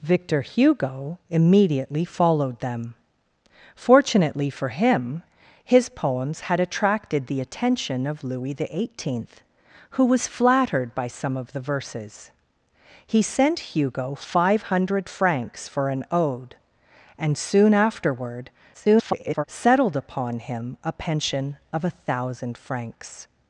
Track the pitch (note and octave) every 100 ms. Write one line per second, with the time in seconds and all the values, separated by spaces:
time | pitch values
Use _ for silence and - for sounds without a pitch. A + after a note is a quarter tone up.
0 | D3+ F3+ - D3+ - - C#4+ C#4 C3 C3
1 | C#3 F3 _ E3 E3 G3 G3 C#3 C3+ D3
2 | F3 - E3+ D#3+ C3+ A#2+ C3 A#2+ A#2 A#2
3 | _ _ _ _ _ _ - _ - C4
4 | C4+ G#3 D#3 - C#3+ - C3 C3 A#3+ F3+
5 | B2 D#3 _ _ _ _ - B3 A#3 -
6 | D3 B2+ C3+ D#3+ - F3 F3+ - G3+ G#3+
7 | - D3 B2+ C3+ B2+ - B3 B2+ - B2+
8 | C3+ D3+ C3 B2+ C3 C#3+ D3 D#3+ A#3 -
9 | D3+ B2 - - _ _ _ - _ -
10 | B3+ B3+ - - B3 C4 B3+ C#3 B2 -
11 | B2 - C#3 C3 B2 C#3 B2+ C#3 - A#2+
12 | G#2 - - _ _ _ _ _ _ -
13 | _ A3 G3+ - C#4 E4+ - D#3 C#3 -
14 | B2+ C#3 - F3+ F3+ G#3+ - F#3 F#3 G3
15 | F#3 - F#3 C#3+ A#2 - - - C#3 C3+
16 | - F3 D#3 B2 B2 - _ _ _ _
17 | _ - D#3 D3 - G3+ G#3+ G#3 A3 -
18 | D#3+ B2 B2 A#2+ C3 _ _ - G#3+ A3
19 | - - - D3+ D3 - A#3+ C4 A#3+ C#3
20 | - - B2 A#2 A#2+ A#2 A#2+ C3+ D#3+ -
21 | - D#3 - C#3 C#3 C#3+ _ D#3+ F3 -
22 | - B2+ B2+ B2 B2 A#2 - B2+ A#2 -
23 | - - - _